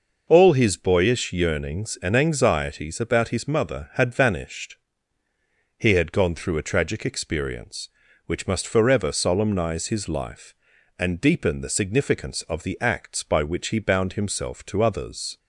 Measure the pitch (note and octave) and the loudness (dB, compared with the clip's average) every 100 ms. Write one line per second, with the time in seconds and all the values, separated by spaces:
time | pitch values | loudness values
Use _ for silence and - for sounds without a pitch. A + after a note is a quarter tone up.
0 | _ _ _ E3 F#3 C3+ A2+ - - F2+ | _ _ _ 8 8 6 2 2 2 4
1 | G2 B2 - F2 E2+ D2+ C#2+ E2 A2 - | 4 2 -2 0 0 0 -4 -6 -8 -6
2 | F#2 A#2+ D#3+ C#3+ A#2+ D#2+ C#2+ - D#2 - | 0 2 2 2 2 2 -2 -8 -10 -8
3 | A#2 A#2 A2+ A#2+ - D3+ A#2 C2 D2+ - | 0 0 0 -4 -4 -4 -4 -6 -8 -2
4 | B2+ - B2+ D#2 B1+ - - - _ _ | -2 2 0 0 -8 -14 -16 -18 _ _
5 | _ _ _ _ _ _ _ _ A#2 F2+ | _ _ _ _ _ _ _ _ 4 4
6 | D#2+ - F2+ E2 - D#2 - F#2+ E2 - | 2 2 0 0 -4 -4 -2 -2 -2 -4
7 | - - - D#2+ C2+ A#1+ G#1+ - - _ | -8 -8 -6 -4 -4 -8 -12 -16 -18 _
8 | _ _ - E2+ - F#2 - A#2 A2+ C3 | _ _ -8 -6 -2 -4 0 2 4 4
9 | - - F#2+ F#2 G#2+ F#2+ E2 E2 - A2 | 0 -2 0 2 0 0 -2 -4 -4 -6
10 | F#2+ D2 B1 - - _ _ _ _ - | -4 -6 -6 -14 -20 _ _ _ _ -4
11 | F2+ F2 C#3+ E3 F#2 C#2 C2+ - F#2+ A#2 | -4 0 0 2 0 -2 -6 -4 -2 -2
12 | - - C#2 - - F2 F#2 F2 A#2+ F#2+ | 0 -2 -2 -10 -6 -6 -6 -4 -2 -4
13 | - - - E2 D2+ F2 - A2 G2+ F#2+ | -6 -12 0 0 0 -4 -4 -4 0 0
14 | F#2 G#2 G2+ - B1+ - - F#2 A2+ G2 | 0 -4 -4 -4 -8 -10 -6 0 0 0
15 | A#1 - - - | -8 -10 -12 -14